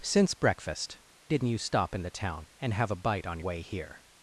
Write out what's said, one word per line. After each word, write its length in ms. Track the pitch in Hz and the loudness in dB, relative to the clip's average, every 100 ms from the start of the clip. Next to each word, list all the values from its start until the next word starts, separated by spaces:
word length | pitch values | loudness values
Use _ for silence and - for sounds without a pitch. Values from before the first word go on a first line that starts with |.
"Since 320 | - 202 190 | 4 4 4
breakfast." 640 | - 131 90 - 76 - - - - - | 4 2 2 -4 -6 -8 -10 -20 -20 -2
"Didn't 220 | 151 120 | 0 2
you 100 | 113 | 0
stop 360 | - 113 92 | 0 2 2
in 80 | 101 | -2
the 80 | 87 | -6
town 380 | - 98 78 78 - | -4 -4 -4 -10 -6
and 140 | 131 | -2
have 160 | 101 113 | 0 0
a 60 | 95 | 0
bite 300 | 113 101 92 | 0 0 -2
on 140 | 85 | -4
way 220 | 90 85 | -4 -6
here?" 420 | 85 95 76 - - - | -6 -6 -6 -14 -20 -20